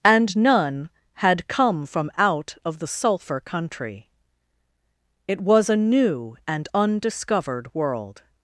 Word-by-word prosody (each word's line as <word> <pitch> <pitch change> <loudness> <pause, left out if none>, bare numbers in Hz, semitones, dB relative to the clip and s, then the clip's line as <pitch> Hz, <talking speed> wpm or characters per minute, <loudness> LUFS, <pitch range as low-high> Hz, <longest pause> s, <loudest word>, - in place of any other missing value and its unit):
And 220 0 +6
none 165 - +3 0.3
had 180 -3 +2
come 225 - +1
from 150 +1 -4
out 185 -7 +1
of 160 -1 -5
the 165 - -7
sulphur 180 - -1
country. 130 - -8 1.2
It 195 0 -2
was 215 +2 +4
a 215 - +4
new 215 - +1
and 155 0 -4
undiscovered 205 - -1
world. 120 -10 -5
175 Hz, 120 wpm, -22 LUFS, 145-215 Hz, 1.2 s, And